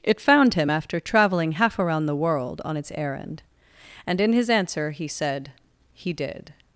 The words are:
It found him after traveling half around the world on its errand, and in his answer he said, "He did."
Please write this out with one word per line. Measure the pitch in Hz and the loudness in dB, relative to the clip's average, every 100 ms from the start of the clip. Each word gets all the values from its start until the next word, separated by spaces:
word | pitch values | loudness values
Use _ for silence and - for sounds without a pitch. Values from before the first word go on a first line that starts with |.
It | - 214 | 0 0
found | - 285 262 | 4 6 6
him | 180 147 | 4 0
after | 156 - 170 | 0 -2 -6
traveling | - 220 202 180 160 | 2 4 4 2 -2
half | 156 226 - | 0 0 0
around | 175 160 151 | 0 0 0
the | |
world | 147 165 151 123 - | 0 0 0 -2 -6
on | - 151 | -6 -6
its | 143 | -6
errand, | - 147 135 - 156 _ _ _ - - - | -6 -6 -6 -10 -12 _ _ _ -20 -20 -14
and | - 180 | -4 0
in | 214 | 2
his | 233 233 | 2 2
answer | 226 180 - 151 | 0 0 -4 -4
he | 147 151 | -4 -8
said, | - 151 139 139 - _ _ _ | -4 -4 -4 -8 -20 _ _ _
"He | - 180 | -10 -8
did." | 156 143 - - - _ | -6 -8 -8 -18 -20 _